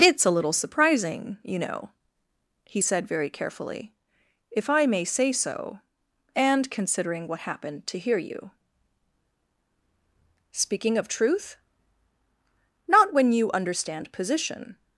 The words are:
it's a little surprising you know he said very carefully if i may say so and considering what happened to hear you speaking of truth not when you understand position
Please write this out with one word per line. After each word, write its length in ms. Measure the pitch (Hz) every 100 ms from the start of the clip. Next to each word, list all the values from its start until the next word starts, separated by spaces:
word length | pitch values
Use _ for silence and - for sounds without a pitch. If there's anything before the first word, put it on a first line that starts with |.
it's 220 | 349 -
a 60 | 190
little 200 | 170 156
surprising 840 | 160 - - 311 285 170 - - 196
you 160 | - 180
know 320 | - - - _ _ _ _ _ _ _
he 160 | _ 208
said 280 | 190 185 -
very 200 | 160 143
carefully 640 | - - - 143 - 214 _ _ _ _ _ _
if 200 | 226 208
i 180 | 302 285
may 160 | 190
say 300 | 175 - 269
so 480 | 254 - - - 202 _ _ _ _ _ -
and 340 | 269 277 269
considering 560 | - 185 - 175 165 165
what 140 | 165
happened 440 | - 151 151 147 -
to 120 | 185
hear 180 | 226 214
you 360 | - - 196 _ _ _ _ _ _ _ _ _ _ _ _ _ _ _ _ _ _ _ _
speaking 440 | - - - 226 226
of 120 | 208
truth 480 | - 233 392 - - _ _ _ _ _ _ _ _ _ _ _ _ -
not 260 | 403 427
when 200 | 285 254
you 180 | 233 226
understand 600 | 190 180 180 - 156 151
position 680 | - 185 320 - - - 196 _